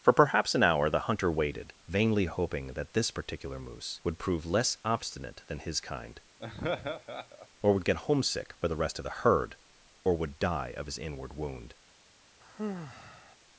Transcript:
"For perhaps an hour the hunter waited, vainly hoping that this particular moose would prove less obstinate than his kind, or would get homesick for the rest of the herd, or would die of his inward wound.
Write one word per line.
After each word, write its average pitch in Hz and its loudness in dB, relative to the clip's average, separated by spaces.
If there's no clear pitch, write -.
"For - 8
perhaps - 6
an 131 6
hour 78 6
the 78 2
hunter 98 2
waited, 73 -2
vainly 104 2
hoping 78 -4
that 73 -8
this 113 0
particular - -8
moose 120 -12
would 85 -2
prove 82 -2
less 101 0
obstinate 67 -6
than 78 -8
his 80 -6
kind, 58 -10
or 101 6
would 95 0
get 92 0
homesick - 0
for - 0
the 80 0
rest 78 -2
of 71 -8
the - -8
herd, 80 4
or 90 4
would 78 -4
die 76 -2
of 73 -8
his 71 -8
inward 67 -8
wound. 67 -8